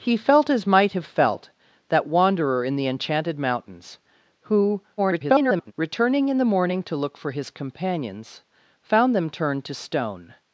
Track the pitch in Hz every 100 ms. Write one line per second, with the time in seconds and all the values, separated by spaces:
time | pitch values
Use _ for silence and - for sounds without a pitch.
0 | - 233 - 294 294 254 196 190 202 185
1 | 160 - 127 98 - _ _ _ _ 160
2 | 147 165 190 190 143 127 123 139 135 131
3 | - 151 160 147 131 123 - 87 - -
4 | _ _ _ _ - 208 202 202 _ -
5 | 196 175 147 277 262 180 - - 160 -
6 | 240 277 277 262 240 196 180 185 175 151
7 | 143 - 147 139 135 - 135 - 185 175
8 | 117 98 113 - _ _ _ _ _ 220
9 | 254 220 160 - 151 139 - 139 - 147
10 | 113 92 87 - _